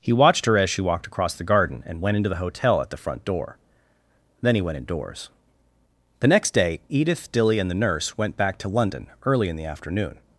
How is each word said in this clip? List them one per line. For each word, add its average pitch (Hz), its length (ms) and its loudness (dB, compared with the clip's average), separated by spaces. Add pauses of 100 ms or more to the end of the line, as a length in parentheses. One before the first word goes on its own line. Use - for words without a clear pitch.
He - 80 0
watched 143 360 4
her 113 100 4
as 95 140 2
she - 100 -4
walked 87 240 -2
across 87 300 -4
the - 80 -12
garden 73 400 0
and 82 160 -10
went 104 160 0
into 101 140 0
the 90 120 -4
hotel 92 380 0
at 65 100 -6
the 73 80 -8
front - 280 -8
door. 90 320 -6 (840)
Then 120 160 2
he 101 60 0
went 80 160 -4
indoors. 65 520 -8 (920)
The 123 80 4
next 196 240 4
day 85 360 2
Edith, 151 440 -2
Dilly 110 280 4
and 92 100 0
the 90 100 -2
nurse 90 360 -2
went 107 220 -4
back 98 220 -2
to 101 100 -8
London 98 380 -2 (180)
early 123 240 2
in 80 80 -8
the 80 80 -10
afternoon. 80 540 -6 (180)